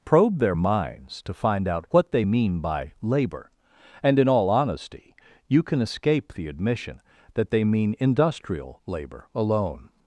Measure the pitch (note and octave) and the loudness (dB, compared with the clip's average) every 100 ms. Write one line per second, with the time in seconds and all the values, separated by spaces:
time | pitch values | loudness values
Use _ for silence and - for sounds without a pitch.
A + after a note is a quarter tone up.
0 | - D#3 A3+ F3 A2 E2+ F2+ G#2+ D2 A#1 | 4 4 4 2 0 2 0 0 -2 -10
1 | C2+ - - - A2+ G2 F#2 E2+ - F3 | -18 -16 -12 -4 -2 0 -2 -4 2 0
2 | F3 B2+ G2+ A#2 A2 F2 D#2+ D2+ D2 - | 2 0 2 2 0 -2 -4 -6 -8 -8
3 | A2 C#3 A#2+ C#2 - _ _ _ - - | -4 -2 -2 -6 -16 _ _ _ -20 -2
4 | C#3 C#3 C3 B2+ F#2+ A2+ C#3+ D2+ - - | 2 4 4 4 4 2 0 -4 -10 -18
5 | _ _ - _ _ C#3 E3 C#3+ A2+ - | _ _ -20 _ _ 0 2 -2 -2 -2
6 | D3+ D3+ - - D#2 D2 G#2 A#2+ - C2 | 0 0 -4 -10 -10 -4 -4 -4 -6 -16
7 | _ _ - - A2 A2+ G#2+ A2 G#2 G#2+ | _ _ -8 -4 0 2 2 2 0 0
8 | C3 B2+ D#3+ - - E2 C2 C2+ - F2 | 2 2 0 -2 -8 -8 -8 -16 -8 -8
9 | C#2+ - - - G#2+ G#2+ F#2+ C2+ C2 _ | -8 -16 -10 -4 0 0 -2 -8 -18 _